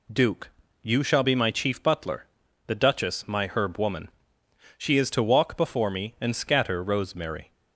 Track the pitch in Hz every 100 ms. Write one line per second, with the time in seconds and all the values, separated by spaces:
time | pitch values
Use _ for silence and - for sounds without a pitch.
0 | - 110 120 90 - _ _ _ 110 120
1 | 143 143 135 127 113 - 135 - - 156
2 | - 64 - _ _ _ - 107 131 -
3 | 117 - - 104 98 117 101 85 104 87
4 | - _ _ _ _ _ - _ - 139
5 | 131 - 110 131 160 - 165 127 107 92
6 | 104 _ 120 117 - 143 113 90 92 104
7 | 95 90 82 78 - _ _